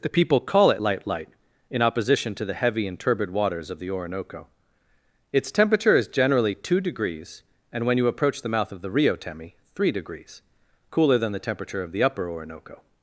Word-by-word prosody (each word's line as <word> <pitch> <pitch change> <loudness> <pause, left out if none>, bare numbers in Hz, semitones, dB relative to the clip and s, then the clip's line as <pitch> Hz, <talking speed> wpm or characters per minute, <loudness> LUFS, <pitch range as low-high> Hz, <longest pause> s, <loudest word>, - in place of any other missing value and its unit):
The - - -3
people 175 -1 +4
call 200 0 +5
it - - -2
light 105 -2 -2
light, - - -5 0.4
in 120 -2 -1
opposition 115 0 +2
to 110 - -4
the 100 - -5
heavy 115 -4 0
and 90 -2 -8
turbid 105 -6 -1
waters 95 -5 -2
of - - -9
the 90 +1 -7
Orinoco. 95 0 -7 0.9
Its 135 - +1
temperature 215 +1 +5
is - - +2
generally 130 -6 +2
two 180 - 0
degrees, 105 - -5 0.3
and 120 0 -3
when 125 0 +3
you 125 -1 +2
approach 140 +4 0
the 115 - -5
mouth 110 -2 -1
of 95 -3 -12
the 95 - -8
Rio 145 +6 +3
Temi, 80 -1 -13 0.2
three - - +2
degrees, - - -10 0.5
cooler 145 -6 +4
than 115 -2 -2
the 100 - -5
temperature 110 -4 -6
of 85 - -10
the 100 - -1
Upper 135 -10 0
Orinoco. 80 -1 -12
110 Hz, 200 wpm, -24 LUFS, 95-130 Hz, 0.9 s, call